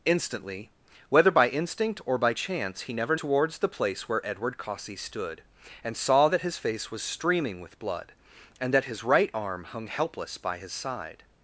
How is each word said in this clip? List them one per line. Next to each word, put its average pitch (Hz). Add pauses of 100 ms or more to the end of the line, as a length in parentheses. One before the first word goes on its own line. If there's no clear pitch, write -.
Instantly, 104 (380)
whether 165
by 127
instinct 175
or 127
by 117
chance 117
he 120
never 120
towards 151
the 196
place 104
where 110
Edward 107
Cossey 101
stood, 90 (400)
and 113
saw 139
that 170
his 175
face 113
was 110
streaming 156
with 87
blood 92 (480)
and 127
that 135
his 110
right 147
arm 95
hung 113
helpless 143
by 90
his 90
side. 92 (200)